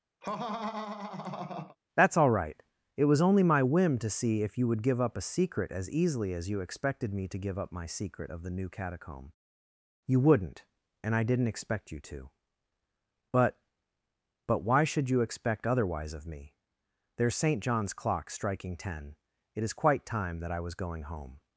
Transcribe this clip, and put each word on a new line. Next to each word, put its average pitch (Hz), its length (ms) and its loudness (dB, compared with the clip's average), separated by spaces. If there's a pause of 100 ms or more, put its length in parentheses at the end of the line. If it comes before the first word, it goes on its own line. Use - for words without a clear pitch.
(2000)
"That's 185 220 6
all 147 120 8
right. 85 320 0 (340)
It 143 100 4
was 147 160 6
only 196 220 6
my 151 180 6
whim 147 380 4
to 110 100 -2
see 110 320 0
if 107 160 -2
you 123 100 2
would 113 140 0
give 123 180 2
up 120 160 0
a - 60 -6
secret - 500 -2
as 92 180 -6
easily 131 440 0
as 87 160 -4
you 104 100 -2
expected 107 540 -4
me 95 140 -4
to 101 100 -8
give 92 200 -4
up 92 140 -6
my 85 140 -6
secret - 460 -8
of 82 120 -10
the 90 80 -8
new 92 180 -4
catacomb. 80 640 -10 (720)
You 131 140 4
wouldn't, 127 460 4 (380)
and 110 100 0
I 113 100 2
didn't 123 240 2
expect - 440 -6
you 76 80 -10
to. 67 300 -14 (1040)
But 123 300 2 (840)
But 101 140 2
why 123 240 4
should 143 260 0
you 127 100 4
expect - 460 -2
otherwise 85 480 0
of 76 120 -12
me? 73 300 -12 (600)
There's 117 180 2
Saint 151 260 0
John's 113 300 0
clock 92 380 -2
striking 95 480 -4
ten. 78 380 -10 (380)
It 110 80 -4
is 110 120 -4
quite 147 320 0
time 90 340 -4
that 85 120 -4
I 85 80 -2
was 87 140 -6
going 82 300 -8
home." 71 360 -12 (160)